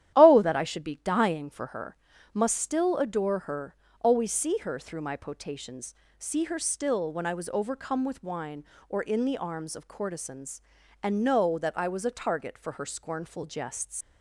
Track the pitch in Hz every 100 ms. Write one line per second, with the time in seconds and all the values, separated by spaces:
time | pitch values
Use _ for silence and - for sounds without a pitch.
0 | _ - 320 262 175 143 160 170 156 147
1 | - 151 190 156 143 - 127 117 - -
2 | _ - - 208 226 - - 311 359 349
3 | 269 208 196 196 - 143 139 _ _ _
4 | 233 240 226 - 302 415 196 139 - 160
5 | 147 143 - 143 175 143 - 127 - -
6 | _ _ - 302 330 330 - - 285 220
7 | 160 160 170 175 170 208 208 262 - 262
8 | 262 262 180 175 156 147 - - - 202
9 | - 220 262 269 170 165 160 - - -
10 | 202 170 - 135 135 - _ - - _
11 | 202 208 247 254 175 165 156 165 180 190
12 | 233 - - 165 131 - 151 147 139 -
13 | - 160 165 175 151 151 123 - - -
14 | - _